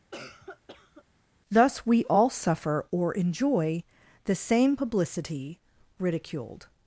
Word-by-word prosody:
Thus 235 +5 +4
we 235 0 +4
all 210 +5 +5
suffer 160 - -2
or 175 -2 -1
enjoy 175 - 0 0.4
the 195 - +1
same 250 +8 +3
publicity 175 - -4 0.4
ridiculed. 175 -3 -6
180 Hz, 85 wpm, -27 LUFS, 165-235 Hz, 0.4 s, all